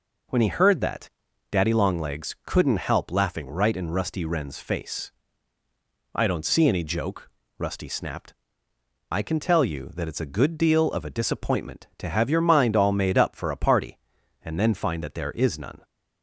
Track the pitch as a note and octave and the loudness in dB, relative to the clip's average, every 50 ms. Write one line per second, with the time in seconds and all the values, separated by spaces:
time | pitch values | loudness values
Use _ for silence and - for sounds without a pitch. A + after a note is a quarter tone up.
0 | _ _ _ _ _ _ - B2 A2+ G2 - - F3+ G3+ F#3+ C3+ G#2+ B1+ - - | _ _ _ _ _ _ 2 2 2 2 4 4 4 4 4 2 0 -4 -4 -8
1 | - - _ _ _ _ _ _ _ _ - G2 G2 A2 A2+ A2+ G#2 F#2+ F2+ E2+ | -16 -20 _ _ _ _ _ _ _ _ 0 2 2 4 4 4 4 4 2 0
2 | D#2 D2+ C#2+ D#2 E2 - - _ _ - - F3+ D#3+ C#3 A#2 F#2 - - A#2+ - | -2 -4 -6 -6 -8 -12 -14 _ _ 0 2 2 4 4 2 0 0 0 0 0
3 | - - E2 G2 G2 F2+ - - D2 C2 D2 F2 G2+ A2+ A2 F#2 F2 D#2+ E2 F#2 | 0 0 0 0 0 0 -2 -8 -8 -6 -2 0 0 0 0 -2 -4 -2 -2 -2
4 | F2+ - - F#2+ E2 D#2+ E2 D#2 D2 C#2 C2 - - - G#2 D2 - - - - | -4 -4 -4 -4 -2 -2 -2 -2 -4 -6 -10 -14 -6 -6 -6 -6 -4 -10 -10 -10
5 | - - _ _ _ _ _ _ _ _ _ _ _ _ _ _ _ _ _ _ | -10 -12 _ _ _ _ _ _ _ _ _ _ _ _ _ _ _ _ _ _
6 | _ _ _ F2 A2+ G2+ F2+ D#2+ - - - E3 D#3+ C#3 G2 F2+ E2 D2+ F2 E2 | _ _ _ -2 0 0 0 -2 -2 -2 2 2 4 4 4 2 -2 -2 -4 -4
7 | C#2+ F2+ - - - - _ _ _ _ _ _ E2+ D#2 - - D#2+ C#2+ - - | -4 -6 -8 -10 -18 -20 _ _ _ _ _ _ -6 -6 -6 -8 -10 -10 -10 -8
8 | - D#2 C#2 - _ - _ _ _ _ _ _ _ _ _ _ _ _ _ _ | -8 -8 -8 -8 _ -16 _ _ _ _ _ _ _ _ _ _ _ _ _ _
9 | _ _ E2+ F#2+ G#2 - D#3+ D#3 - - F3 E3 C#3 F#2 D2+ C2+ C2 C2+ C#2 E2+ | _ _ -4 -4 -2 -2 -2 -2 0 2 2 2 2 2 0 -4 -6 -8 -6 -4
10 | E2 D#2+ D#2 - E2 C#2+ D2 G2 B2+ E3 E3 D#3 E3 D#3+ D#3+ D#3+ D#3+ D#3 - F2 | -4 -4 -4 -6 -8 -4 0 0 2 0 2 0 2 2 4 2 2 0 -2 -4
11 | D2+ D2+ - - A#2 - C#3 - - - C3 G2+ A#1+ - C2 - - _ _ - | -6 -4 -4 -4 -2 -2 -4 -4 -2 -2 -2 -2 -2 -8 -14 -14 -18 _ _ -8
12 | - E2+ D#2+ G#2+ A2+ B2 D3+ E3 E3+ E3+ D#3+ D3 B2+ A#2 G2+ G#2+ G2 G2+ G2+ G2+ | -6 -2 0 0 0 0 0 0 2 4 4 4 4 4 4 4 4 4 4 2
13 | G2 F#2+ F#2+ B2+ A2+ - _ - - D#2+ D2 - - C3+ C3 G#2 D#2 A1+ - _ | 2 2 4 4 2 2 _ -6 -4 -4 -2 0 2 2 2 2 0 -4 -14 _
14 | _ _ _ _ _ _ _ _ _ E2 D#2 E2+ G#2 A2+ G#2+ - - F#2 E2 E2+ | _ _ _ _ _ _ _ _ _ -4 0 2 2 2 2 0 -2 -4 -2 -4
15 | D#2+ C#2+ _ E2 D2 C#2+ - - B2+ A#2+ - D2+ C#2 - - - _ _ _ _ | -6 -6 _ -6 -6 -6 0 0 0 0 0 -4 -10 -12 -12 -16 _ _ _ _
16 | _ _ _ _ | _ _ _ _